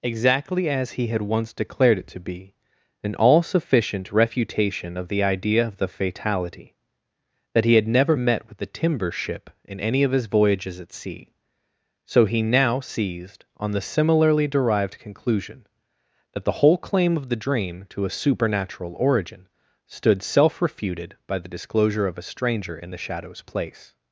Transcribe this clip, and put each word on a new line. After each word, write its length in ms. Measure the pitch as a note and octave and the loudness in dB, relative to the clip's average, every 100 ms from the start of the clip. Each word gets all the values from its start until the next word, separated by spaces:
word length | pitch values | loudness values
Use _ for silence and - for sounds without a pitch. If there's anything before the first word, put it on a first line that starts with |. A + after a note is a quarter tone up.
Exactly 640 | B2+ A2+ B2 C3+ - F#3 E3+ | -4 2 2 2 0 -2 0
as 260 | C3+ B2+ | -2 -4
he 140 | - A#2 | -4 -2
had 140 | A2+ | -2
once 320 | G#2 A2 A2+ | 0 -2 -2
declared 460 | - G#2+ - B2+ G2 | -6 -8 2 4 4
it 80 | - | -2
to 120 | F2+ | -12
be 360 | F2+ F2+ F#2+ _ _ _ _ _ | -10 -10 -12 _ _ _ _ _
an 120 | G#2 | -8
all 280 | - A#2 D#3+ | 2 6 6
sufficient 680 | E3 F3 - B2 - G2 F#2 | 4 -2 2 2 2 -6 0
refutation 840 | G#2 A2+ - A2+ - G2+ - F2 | 2 2 0 -2 0 -2 -2 -8
of 140 | F2 F2+ | -8 -4
the 140 | G2+ | 0
idea 420 | G2 F#2 G#2+ A2 | 0 0 2 2
of 120 | A#2 G2 | 0 -2
the 100 | F#2+ | -4
Fatality, 880 | - F#2+ - A2 G2 F2+ - - _ _ _ _ _ _ _ _ | -2 -4 -2 -4 -2 -4 -8 -20 _ _ _ _ _ _ _ _
that 120 | A#2 | 0
he 100 | A2+ | 4
had 120 | A2+ G#2+ | 4 4
never 280 | B2 C#3 | 0 2
met 320 | C#3+ B2 A2+ - | 0 0 -2 -6
with 120 | - | -10
the 60 | |
timber 460 | G2+ - E3 C3+ F2+ | -10 -4 -2 -2 -4
ship 380 | - - E2+ - _ | -4 -8 -8 -12 _
in 140 | - G2 | -14 -8
any 220 | A2 C3 | -4 0
of 100 | C#3 | 0
his 140 | C3 A2 | 0 0
voyages 520 | G#2+ G#2 G2 F#2+ F2+ | 2 4 2 -4 -12
at 140 | E2+ | -14
sea, 400 | - - F2 - _ _ _ _ _ _ _ | -12 -12 -12 -16 _ _ _ _ _ _ _
so 200 | _ B2+ | _ 4
he 160 | G#2 A2+ | 4 2
now 380 | A2 B2 C3 B2+ | 2 2 2 -2
seized 640 | - - G2 F2 F#2 - _ _ | -6 -4 -4 -6 -12 -18 _ _
on 160 | G#2+ | -4
the 80 | G#2 | -2
similarly 680 | - - D#3 D#3+ D#3 D3+ D3 | -2 0 2 4 4 2 0
derived 520 | C#3+ B2 G#2 G2 - | 0 2 0 -2 -6
conclusion, 680 | G#2 G2 - G#2+ - - _ _ _ _ _ _ _ | -16 -6 0 0 -2 -18 _ _ _ _ _ _ _
that 120 | G#2 | -2
the 140 | G2 - | -2 4
whole 180 | D3 F3+ | 4 4
claim 400 | - F#3+ F3 E3 | 0 0 2 0
of 120 | C3 | -2
the 80 | A#2 | -4
Dream 480 | C3 C3+ F#2 F2 G2 | -2 -2 -2 -8 -12
to 160 | - | -4
a 60 | G2 | -4
supernatural 840 | - C#3+ A#2+ A2 G#2 F#2 - F2 F2 | 0 0 2 0 0 -4 -8 -10 -2
origin 520 | C3+ B2 F2 G2 F#2+ _ _ _ | 2 2 -2 -14 -20 _ _ _
stood 380 | _ - A#2 G2 | _ 0 2 2
self 380 | - - D#3 - | 2 4 4 2
refuted 560 | E3+ - G2+ F2 F2 - - | -4 -4 -6 -6 -10 -16 -8
by 120 | F#2 | -8
the 100 | F2+ | -6
disclosure 580 | F2+ - A2 G#2+ G#2+ G2 | -12 -2 2 2 2 -2
of 100 | F2+ | -4
a 60 | |
stranger 540 | - - B2 A2+ F#2+ E2 | -14 -4 -2 -2 -6 -10
in 160 | F#2 | -10
the 60 | F2+ | -12
Shadow's 440 | - E2+ F2 - | -8 -8 -10 -18
place. 540 | - G2+ E2 - - _ _ | -8 -6 -6 -10 -20 _ _